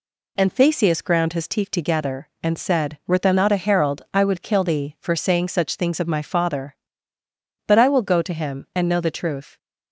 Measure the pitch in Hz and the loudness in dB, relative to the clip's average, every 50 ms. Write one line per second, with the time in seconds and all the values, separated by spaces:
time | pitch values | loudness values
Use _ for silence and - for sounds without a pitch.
0 | _ _ _ _ _ _ _ - 190 190 - - 262 302 302 - 220 180 165 - | _ _ _ _ _ _ _ 0 0 0 4 4 4 4 4 2 2 2 2 0
1 | - - 175 165 165 160 165 170 - - - 220 196 _ - 175 143 - 165 156 | 0 0 0 2 2 0 -2 -4 -6 -4 -4 -4 -4 _ -4 -4 -2 -2 -2 -2
2 | 151 139 131 131 139 _ _ _ - 165 165 - - - 180 160 151 143 147 _ | -2 -4 -6 -6 -12 _ _ _ -4 -4 -4 -4 -2 -2 -2 0 0 -4 -8 _
3 | _ - 180 185 - 190 185 190 190 208 208 190 - 208 202 185 151 139 143 - | _ 0 0 2 2 2 2 4 2 2 0 0 2 2 2 2 2 0 -2 -6
4 | - _ - 196 196 196 190 180 - - 220 196 185 170 160 147 143 151 - _ | -10 _ 0 0 2 2 0 -4 -4 0 0 0 2 2 0 -2 -2 -6 -10 _
5 | _ - 170 165 - - 175 175 175 175 - 185 160 - - - 180 175 170 - | _ -2 -2 -2 0 0 0 0 0 0 -2 -2 -2 -2 -4 -4 -2 -4 -2 -2
6 | 170 165 160 151 151 - - 175 175 175 151 135 135 139 _ _ _ _ _ _ | -2 -2 -2 -4 -4 -2 -2 -2 -2 -2 -4 -6 -8 -10 _ _ _ _ _ _
7 | _ _ _ _ _ _ _ _ _ _ _ _ _ - 208 220 247 277 285 262 | _ _ _ _ _ _ _ _ _ _ _ _ _ 2 4 4 6 4 4 0
8 | 202 - 185 170 170 - 170 156 160 143 135 135 143 _ _ 180 175 170 175 175 | 2 2 0 0 0 -2 -4 -4 -4 -4 -4 -8 -10 _ _ -2 0 0 0 0
9 | 160 165 160 - - 165 147 135 139 - - _ _ _ _ _ _ _ | -2 -2 -4 -2 -4 -4 -4 -6 -10 -14 -20 _ _ _ _ _ _ _